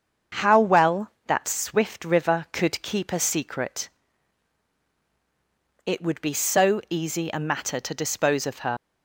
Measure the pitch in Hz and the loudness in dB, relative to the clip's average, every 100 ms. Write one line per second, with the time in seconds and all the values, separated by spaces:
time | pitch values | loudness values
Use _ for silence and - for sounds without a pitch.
0 | _ _ _ - 202 220 208 180 160 180 | _ _ _ -2 4 6 6 6 6 2
1 | 220 _ - 151 - - - 208 220 - | -6 _ -2 -2 -2 -6 -2 0 -2 -6
2 | 165 170 165 165 160 - 175 - - 208 | 0 2 2 0 -2 -2 -2 -2 -4 -4
3 | 180 175 - 165 - - 123 - - _ | -4 -2 0 -2 -4 -6 -6 -6 -12 _
4 | _ _ _ _ _ _ _ _ _ _ | _ _ _ _ _ _ _ _ _ _
5 | _ _ _ _ _ _ _ _ - 185 | _ _ _ _ _ _ _ _ -6 -4
6 | 165 156 156 139 - 196 196 208 - 175 | -4 -4 -4 -2 2 4 4 2 -2 -4
7 | 160 170 165 156 151 147 - 131 - 143 | -2 -4 -4 -4 -4 -4 -4 -6 -8 -6
8 | 151 - 147 143 139 - 131 120 _ _ | -6 0 2 2 -2 -6 -6 -6 _ _